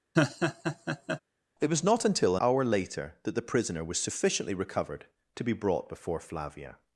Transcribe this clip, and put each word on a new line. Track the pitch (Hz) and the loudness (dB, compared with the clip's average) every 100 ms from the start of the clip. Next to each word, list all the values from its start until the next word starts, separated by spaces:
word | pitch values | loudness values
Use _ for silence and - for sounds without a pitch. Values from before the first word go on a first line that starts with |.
| _ - - - - - - - - 151 - 160 _ _ _ _ | _ 2 2 0 -4 -2 -8 -6 -8 -8 -6 -8 _ _ _ _
It | 147 | 0
was | 160 | 2
not | 190 226 226 | 4 4 2
until | 185 101 92 | 4 4 4
hour | 123 131 | 4 4
later | 127 104 90 - 71 - | 4 2 0 -6 -8 -6
that | - | -4
the | 98 | -4
prisoner | - 123 107 82 | 0 0 2 -4
was | 82 87 | -4 -4
sufficiently | - - 196 - - | -4 0 0 0 -4
recovered | 95 95 - 80 71 - _ _ | -4 -2 -2 -4 -8 -14 _ _
to | - | -6
be | 120 | -4
brought | 98 101 82 - | 0 0 0 -2
before | - - 82 | -10 -6 -6
Flavia. | - 82 73 73 67 - _ | -6 -8 -8 -10 -16 -18 _